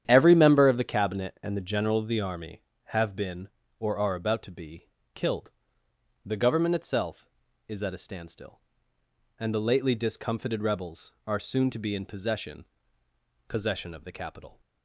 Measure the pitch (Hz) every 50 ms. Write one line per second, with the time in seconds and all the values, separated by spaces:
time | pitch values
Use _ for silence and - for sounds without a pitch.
0 | _ - 120 135 139 170 175 165 156 147 147 143 139 135 123 120 123 - - 110
1 | 101 95 101 98 95 92 _ _ - 104 101 101 90 90 104 104 107 110 110 110
2 | 110 110 117 110 101 95 90 85 82 82 - - _ _ _ _ _ - - 110
3 | 113 104 98 98 101 92 87 90 92 - _ _ _ _ _ _ 113 104 101 95
4 | 104 101 92 87 87 107 113 110 - - 87 - 85 76 80 85 _ _ _ _
5 | _ _ _ - - 160 110 82 - - _ _ _ _ _ _ _ _ _ _
6 | _ _ _ _ _ 98 107 101 120 123 139 160 170 170 175 170 - - - 120
7 | 95 85 - - - _ _ _ _ _ _ _ _ - 107 95 101 95 90 87
8 | - - 101 87 85 82 - - - - - _ _ _ _ _ _ _ _ _
9 | _ _ _ _ _ _ _ _ 113 110 107 110 107 113 123 139 127 135 123 107
10 | 117 110 - - - - 113 110 - 120 113 104 104 107 107 90 92 85 80 -
11 | - - _ _ _ - 107 101 - - - 131 131 131 - 117 104 104 101 95
12 | 95 - - 98 92 113 110 104 - - 73 - - _ _ _ _ _ _ _
13 | _ _ _ _ _ _ _ _ _ _ - 110 101 107 98 - - 87 82 80
14 | - 90 - - 90 80 _ - - - - _ _ _ _ _